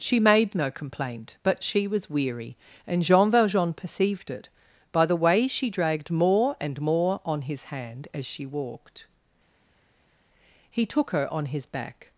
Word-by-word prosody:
She 245 - +2
made 215 -1 +6
no 150 -6 0
complaint, 130 -5 -9
but 190 0 +1
she 205 -1 +1
was 205 -1 -3
weary, 125 -6 -3 0.3
and 175 0 0
Jean 185 +4 +6
Valjean 200 -7 +3
perceived 195 +2 -2
it - - -11 0.4
by 165 -2 +5
the 175 +2 +1
way 170 +8 +4
she 260 -1 -1
dragged 160 -6 -2
more 190 +11 +3
and 145 -1 -6
more 170 +5 +1
on 150 -3 -3
his 135 -1 -7
hand 130 -2 -10
as 140 -3 -7
she 140 +2 -7
walked. 135 -3 -9 1.6
He 230 -1 -1
took 295 +7 -1
her 145 -5 -1
on 155 -2 -3
his 145 -2 -6
back. - - -9
165 Hz, 165 wpm, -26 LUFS, 145-200 Hz, 1.6 s, made